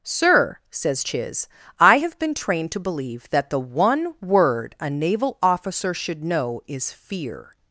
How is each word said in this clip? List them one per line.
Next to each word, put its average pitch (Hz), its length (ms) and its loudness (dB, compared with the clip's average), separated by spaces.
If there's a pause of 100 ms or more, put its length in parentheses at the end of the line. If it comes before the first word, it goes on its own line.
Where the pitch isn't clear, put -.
"'Sir,' 294 540 2 (120)
says - 360 -4
Chiz, - 460 -6 (300)
'I 196 200 8
have 330 220 -4
been 311 160 -2
trained 165 360 -2
to 202 80 -6
believe 139 520 -6
that 139 180 0
the 143 100 0
one 214 640 0
word 160 580 2
a 151 120 -4
naval 202 500 -2
officer 180 520 0
should 160 300 -8
know 139 440 -2
is 135 240 -8
fear. 117 680 -10 (140)